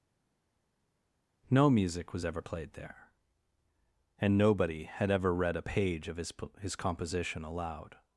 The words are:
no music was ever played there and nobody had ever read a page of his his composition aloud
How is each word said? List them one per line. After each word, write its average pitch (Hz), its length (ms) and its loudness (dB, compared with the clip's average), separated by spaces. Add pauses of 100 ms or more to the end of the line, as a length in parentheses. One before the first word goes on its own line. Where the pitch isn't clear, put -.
(1500)
no 139 200 6
music 90 440 2
was 87 120 -4
ever 82 160 -2
played 82 360 -8
there - 380 -16 (1040)
and 101 180 4
nobody 95 480 4
had - 260 -2
ever 92 240 2
read 87 220 0
a 80 60 -4
page 87 480 -2
of 82 80 -8
his 82 160 -8 (280)
his 95 140 -6
composition 87 720 -4
aloud 82 540 -8 (180)